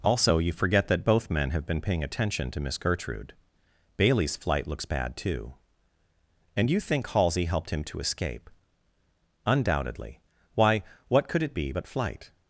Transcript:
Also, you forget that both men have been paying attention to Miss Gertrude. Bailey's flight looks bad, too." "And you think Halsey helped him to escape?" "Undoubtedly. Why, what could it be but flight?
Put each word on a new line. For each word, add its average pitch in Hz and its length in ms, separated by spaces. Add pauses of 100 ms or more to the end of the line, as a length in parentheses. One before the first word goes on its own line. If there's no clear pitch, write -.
Also, 104 340
you 85 140
forget 98 360
that 90 180
both 110 240
men 73 220
have 78 140
been 80 160
paying 85 220
attention 73 480
to - 80
Miss 69 180
Gertrude. 58 560 (640)
Bailey's 101 400
flight 73 300
looks 73 180
bad, 64 320
too." 65 400 (1000)
"And 117 140
you 190 100
think 143 280
Halsey 90 380
helped 82 260
him 76 140
to - 140
escape?" 73 500 (960)
"Undoubtedly. 73 760 (320)
Why, 110 300 (240)
what 135 200
could 165 140
it 135 120
be 69 180
but 85 180
flight? - 440 (180)